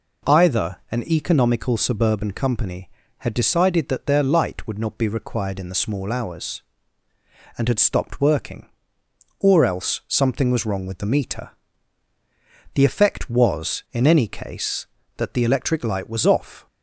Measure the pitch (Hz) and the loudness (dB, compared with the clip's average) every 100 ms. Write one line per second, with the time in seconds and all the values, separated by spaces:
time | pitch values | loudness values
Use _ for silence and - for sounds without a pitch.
0 | _ _ - 151 180 117 85 92 _ 117 | _ _ 2 4 6 4 -2 -6 _ -6
1 | - 160 - 151 120 117 - 117 - 104 | 0 -2 2 2 4 0 -2 -2 -2 0
2 | 113 107 107 - 131 120 95 90 95 - | 0 0 -4 -2 -2 0 -4 -6 -14 -20
3 | _ _ 120 110 113 170 185 170 - 127 | _ _ -4 -2 -2 2 2 0 -2 -4
4 | - 143 135 165 98 - - 101 110 _ | 0 0 2 2 0 -4 -8 -4 -6 _
5 | 110 110 - 113 98 95 90 92 - 101 | -4 -4 -6 -6 -4 -6 -6 -6 -4 -6
6 | 95 123 101 87 - - _ _ _ _ | -4 -4 -6 -8 -10 -12 _ _ _ _
7 | _ _ _ _ - - 117 113 - 110 | _ _ _ _ -16 -4 -2 0 0 0
8 | - - 143 151 - - - _ _ _ | -4 0 0 0 -4 -16 -18 _ _ _
9 | _ _ _ _ 196 185 113 90 - - | _ _ _ _ 4 6 4 2 -4 -8
10 | _ - 131 - 127 123 110 98 92 95 | _ 0 0 2 0 2 0 -4 -4 -4
11 | 104 143 131 - - _ _ _ _ _ | 0 0 -2 -8 -12 _ _ _ _ _
12 | _ _ _ _ _ _ - - 135 - | _ _ _ _ _ _ -6 2 2 4
13 | 202 - - 120 113 78 - - _ 120 | 0 2 -2 2 2 2 -4 -8 _ 0
14 | 131 165 107 - - - - - - _ | 4 4 2 -6 -10 -8 -8 -8 -12 _
15 | _ - 113 123 117 131 - 160 113 95 | _ -6 -4 0 0 0 0 -2 -2 -4
16 | 95 113 151 185 - - _ _ | -4 -2 2 2 -2 -20 _ _